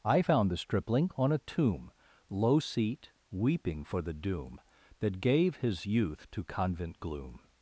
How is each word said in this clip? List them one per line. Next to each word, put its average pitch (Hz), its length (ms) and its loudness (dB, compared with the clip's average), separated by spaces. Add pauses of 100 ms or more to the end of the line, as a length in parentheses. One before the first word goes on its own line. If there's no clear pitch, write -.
I 131 180 4
found 135 320 4
the 87 60 0
stripling 113 600 0
on 135 160 2
a 156 60 2
tomb 98 520 0 (400)
Low 113 300 4
seat, 120 540 -2 (200)
weeping 92 520 0
for 90 180 -4
the 80 120 -6
doom 76 460 -6 (400)
That 95 200 -2
gave 151 380 2
his 104 280 -2
youth 101 460 -2
to 95 120 -6
convent 87 580 -4
gloom. 69 420 -8 (200)